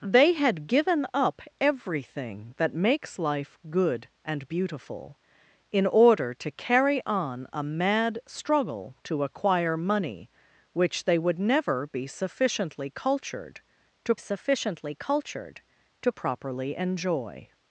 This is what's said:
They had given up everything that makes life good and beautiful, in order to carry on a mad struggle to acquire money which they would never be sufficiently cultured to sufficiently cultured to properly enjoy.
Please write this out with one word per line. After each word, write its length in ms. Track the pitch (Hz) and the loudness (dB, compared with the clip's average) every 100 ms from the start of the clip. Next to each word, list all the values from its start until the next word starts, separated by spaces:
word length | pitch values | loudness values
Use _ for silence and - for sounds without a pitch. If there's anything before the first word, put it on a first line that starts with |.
They 320 | 196 240 311 | 6 6 8
had 320 | 330 285 165 | 6 2 0
given 400 | 151 262 311 330 269 | 2 2 4 0 0
up 300 | 277 208 - - _ | 0 0 -2 -20 _
everything 960 | 285 269 - 156 127 - 120 101 113 - | 0 0 -4 -4 -4 -8 -8 -8 -12 -2
that 160 | 165 | 0
makes 460 | 151 202 294 - - | 2 2 2 -2 -4
life 400 | 156 147 147 _ 160 | -2 -2 -4 _ -4
good 380 | 170 180 117 - _ | 0 2 0 -6 _
and 220 | - 151 135 | -6 -6 -4
beautiful, 720 | 170 185 143 - 104 - - _ _ _ _ _ | -4 -4 -6 -10 -12 -12 -18 _ _ _ _ _
in 140 | 196 | 0
order 480 | 190 220 240 214 123 | 4 8 8 6 0
to 160 | 123 156 | -4 -10
carry 520 | - - 247 277 285 | -10 2 2 4 0
on 420 | - 202 147 123 127 | -2 -2 -2 -6 -8
a 80 | 147 | -6
mad 580 | 147 160 185 214 226 214 | -4 0 0 2 0 -4
struggle 680 | - - - 302 202 110 95 - | -12 -12 0 0 0 -6 -10 -14
to 200 | - 151 | -6 -2
acquire 540 | 139 - 202 180 170 160 | -2 -2 0 2 2 0
money 520 | 175 208 160 90 95 _ _ _ _ | 0 0 -2 -8 -18 _ _ _ _
which 300 | 170 180 - | 0 0 0
they 140 | - 170 | 2 2
would 180 | 170 170 | 2 0
never 480 | 208 277 277 127 147 | 2 2 2 -2 -2
be 200 | 131 135 | -6 -8
sufficiently 840 | - 185 - 254 - 175 - 139 | -6 -8 0 0 0 -4 -4 -8
cultured 720 | - 262 277 - 110 76 - _ _ _ _ | -4 -2 -2 -4 -10 -10 -16 _ _ _ _
to 120 | - 226 | -4 -4
sufficiently 760 | - 202 - 269 226 170 147 | -2 -6 0 0 0 -6 -8
cultured 680 | 147 - 294 - 120 85 71 _ _ _ _ | -8 -2 -2 -2 -12 -12 -16 _ _ _ _
to 120 | 247 | -4
properly 640 | - 156 123 139 127 131 | -2 -4 -4 -6 -6 -6
enjoy. 720 | - 180 185 180 156 110 65 - _ _ | -4 -2 -2 -2 -2 -4 -12 -18 _ _